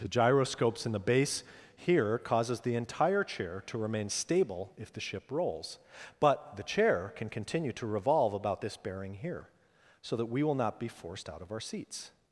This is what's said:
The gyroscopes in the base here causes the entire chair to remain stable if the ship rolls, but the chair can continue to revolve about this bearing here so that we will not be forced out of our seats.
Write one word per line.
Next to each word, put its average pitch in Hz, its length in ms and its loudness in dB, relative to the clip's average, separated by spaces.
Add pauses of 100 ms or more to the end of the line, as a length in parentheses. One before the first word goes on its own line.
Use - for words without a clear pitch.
The 113 60 -6
gyroscopes 120 800 4
in 113 60 0
the 104 60 0
base 127 440 2 (320)
here 120 420 2
causes 117 440 0
the 120 120 -2
entire 156 500 2
chair 95 440 -6
to - 100 -6
remain 107 320 -2
stable 107 680 -2
if 110 160 -14
the - 80 -12
ship - 300 -8
rolls, 127 480 -4 (420)
but 143 380 4
the 104 60 -8
chair 120 520 2
can 110 140 -6
continue 127 440 -2
to - 120 -6
revolve 107 480 2
about 101 300 -2
this 104 160 -6
bearing 95 380 -8
here 107 340 -8 (520)
so - 140 -4
that 117 120 -2
we 120 140 0
will 151 140 2
not 117 240 0
be 120 80 -4
forced - 420 -10
out 80 120 -12
of 90 100 -12
our 110 80 -6
seats. - 540 -10 (200)